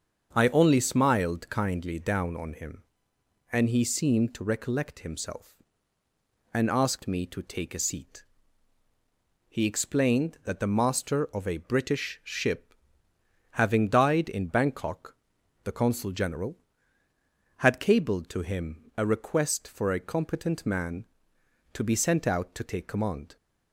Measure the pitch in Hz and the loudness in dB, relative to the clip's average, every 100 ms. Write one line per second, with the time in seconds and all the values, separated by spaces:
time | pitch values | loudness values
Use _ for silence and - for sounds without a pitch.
0 | _ _ _ 117 120 147 165 131 - 127 | _ _ _ 2 4 6 6 6 4 2
1 | 135 117 87 87 - - 101 87 87 82 | 4 4 2 -2 -6 -2 0 -2 -4 -4
2 | 85 101 87 82 80 78 78 - _ _ | -2 -2 -2 -4 -8 -10 -12 -14 _ _
3 | _ _ _ _ _ 120 117 120 120 - | _ _ _ _ _ 0 2 2 0 0
4 | 151 113 113 - 95 110 - 123 147 - | 2 2 2 -2 -4 -2 -2 -4 -6 -10
5 | 82 80 - - - _ _ _ _ _ | -12 -10 -10 -12 -16 _ _ _ _ _
6 | _ _ _ _ _ 113 113 120 131 - | _ _ _ _ _ 0 2 2 2 0
7 | - 92 90 - - - 85 87 - 87 | -4 -4 -4 -8 -8 -8 -6 -6 -6 -6
8 | - - _ _ _ _ _ _ _ _ | -12 -20 _ _ _ _ _ _ _ _
9 | _ _ _ _ _ - 107 - - 139 | _ _ _ _ _ -2 0 0 -2 2
10 | 131 120 160 - - 92 104 104 120 131 | 4 2 0 -6 -8 -4 0 2 2 0
11 | - 139 156 104 95 82 - 127 131 139 | -2 -2 -2 -4 -4 -6 0 -2 0 -4
12 | - - - - 123 87 _ _ _ _ | -4 -12 -12 -2 -2 -2 _ _ _ _
13 | _ _ _ _ _ - 113 110 107 123 | _ _ _ _ _ 0 2 2 4 4
14 | 135 160 160 101 90 113 139 - - 87 | 4 2 -2 -6 -2 0 0 -2 -8 -8
15 | - _ _ _ _ _ - - 120 117 | -14 _ _ _ _ _ -12 0 0 0
16 | 101 92 92 76 104 - _ _ _ _ | -6 -2 -4 -2 -8 -8 _ _ _ _
17 | _ _ _ _ _ _ 131 123 - 226 | _ _ _ _ _ _ 2 4 4 4
18 | 143 95 85 95 85 95 80 78 - - | 4 -2 -2 -6 -4 -4 -4 -8 -12 -2
19 | 107 110 - 160 151 - - - 101 92 | 0 0 0 -2 0 -4 -8 -4 0 0
20 | - 165 156 160 170 160 107 95 85 87 | -2 -4 -4 -4 -4 -4 -2 -2 -2 -6
21 | - _ _ _ _ _ _ - 110 113 | -12 _ _ _ _ _ _ -4 0 2
22 | - 170 120 90 90 - 90 92 - 104 | 2 2 2 -2 -4 -8 -6 -6 -4 -4
23 | 107 76 71 - _ _ _ | -2 -4 -10 -20 _ _ _